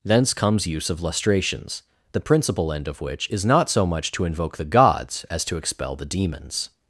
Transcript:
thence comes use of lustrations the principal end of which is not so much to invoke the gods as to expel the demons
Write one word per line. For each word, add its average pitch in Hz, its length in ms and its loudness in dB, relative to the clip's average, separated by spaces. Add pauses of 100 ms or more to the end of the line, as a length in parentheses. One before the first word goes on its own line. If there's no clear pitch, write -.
thence 117 300 4
comes 104 320 2
use 78 240 -4
of 82 120 -4
lustrations - 800 0 (280)
the - 80 -2
principal 95 540 2
end 76 140 -6
of 73 140 -8
which 73 300 -6
is 101 140 -2
not 147 240 4
so 101 160 2
much 82 280 -2
to - 120 -2
invoke 82 320 -4
the 85 80 -6
gods 82 640 2
as 82 160 -4
to 85 140 -4
expel 69 360 -6
the 71 120 -10
demons 82 640 -4 (180)